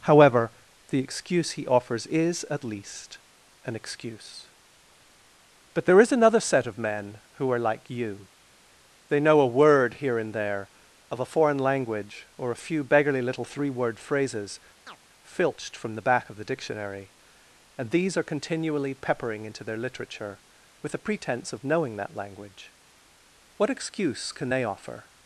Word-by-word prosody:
However, 140 -7 +8 0.4
the 140 - +1
excuse 165 +5 -2
he - - -9
offers 125 -3 +2
is 165 +2 0
at 145 -1 -5
least 105 -4 -11 0.5
an - - -6
excuse; 115 -3 -12 1.2
but - - -2
there 185 +4 +10
is 240 - +4
another 230 -4 +7
set 125 - +2
of 120 -1 -10
men 105 -1 -5
who 135 -2 -2
are 120 - +1
like 110 -2 -2
YOU; 105 -6 -7 0.8
they 145 - +3
know 155 0 +7
a 140 - +6
WORD 130 -2 +6
here 135 -5 -1
and 110 -1 -5
there, 100 -2 -4 0.4
of - - -7
a 130 - -2
foreign 150 -2 +3
language, 125 -7 -2
or 125 - -5
a 120 - -6
few 155 -3 -3
beggarly 145 0 +4
little 125 -1 -4
three 145 +3 -4
word 120 -4 -3
phrases, 125 -9 -3 0.7
filched - - -3
from 110 -2 -9
the 110 - -9
back 125 -2 +2
of - - -17
the 105 - -12
Dictionary, 100 -6 -8 0.7
and 130 -4 -7
these 180 +1 +1
are 165 - +2
continually 150 -3 -3
peppering 110 -4 -4
into 110 - -13
their 110 0 -6
literature, 110 -4 -9 0.4
with 150 - -8
a - - -3
pretense 160 - -5
of - - -11
knowing 150 -7 0
that 100 - -8
language 100 -1 -13 0.8
what - - +2
excuse - - -4
can 125 - -6
they 130 0 +1
offer? 105 -5 -8
125 Hz, 160 wpm, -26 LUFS, 110-145 Hz, 1.2 s, there